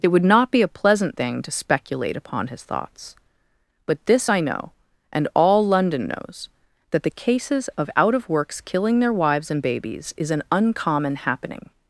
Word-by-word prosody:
It - - +5
would 180 0 +4
not 230 +6 +6
be 255 - +5
a 205 - +4
pleasant 200 -1 +2
thing 120 0 -4
to - - -12
speculate - - -2
upon - - -6
his - - -14
thoughts; - - -9 0.7
but 155 -2 -3
this 245 +3 +4
I 200 - +4
know, 150 - -4 0.4
and 150 -1 -1
all 200 +6 +6
London 185 -2 +1
knows, - - -10 0.4
that - - 0
the - - +1
cases 260 +1 -2
of 150 - -3
out 215 +5 +5
of 260 -2 -1
works 150 -2 -2
killing 220 +6 0
their 240 -1 +2
wives 155 -4 +1
and 150 -2 -2
babies 120 -3 -5
is 165 -1 -4
an 150 -2 -1
uncommon 165 -8 +1
happening. 130 -3 -6
180 Hz, 180 wpm, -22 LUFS, 150-225 Hz, 0.7 s, not